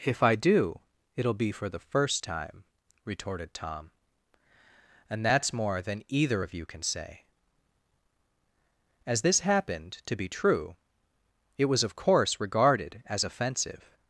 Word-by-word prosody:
"If 130 -3 -1
I 115 -2 +8
do, 110 - +3 0.4
it'll 120 -2 0
be 105 0 -1
for 100 0 -7
the 85 - -9
first 140 +10 0
time," - - -8 0.4
retorted 95 -4 -8
Tom; 80 0 -9 1.2
"and 110 +1 -5
that's 135 +5 +4
more 105 -5 -2
than 100 +3 -7
either 135 -8 +1
of 90 - -7
you 85 -3 -9
can - - -16
say." - - -4 1.8
As 120 -3 0
this 180 - +6
happened 175 - -1
to - - -3
be 100 -4 -6
true, - - 0 0.8
it 140 - +2
was 135 -3 +4
of 115 - -5
course - - +3
regarded 110 +2 +2
as 105 0 0
offensive. 125 +4 -4
110 Hz, 140 wpm, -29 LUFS, 95-130 Hz, 1.8 s, I